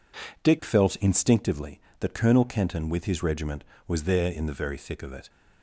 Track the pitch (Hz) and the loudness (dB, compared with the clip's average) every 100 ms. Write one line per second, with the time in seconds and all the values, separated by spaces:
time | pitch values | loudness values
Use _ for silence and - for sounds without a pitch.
0 | _ - - - - 160 - 104 95 - | _ -18 -18 0 2 2 2 4 4 2
1 | 98 90 - 117 - 73 73 - _ _ | 0 2 4 2 2 -4 -8 -14 _ _
2 | - - 113 123 123 - 92 85 80 85 | -6 0 4 4 4 0 -2 -2 -2 -2
3 | - 87 82 76 76 73 - - - 85 | -2 -2 -2 -2 -4 -8 -12 -20 -6 -4
4 | 80 92 87 78 78 69 71 71 - - | 0 0 0 -2 -6 -4 -6 -8 -10 -12
5 | 71 65 - _ _ _ | -10 -14 -18 _ _ _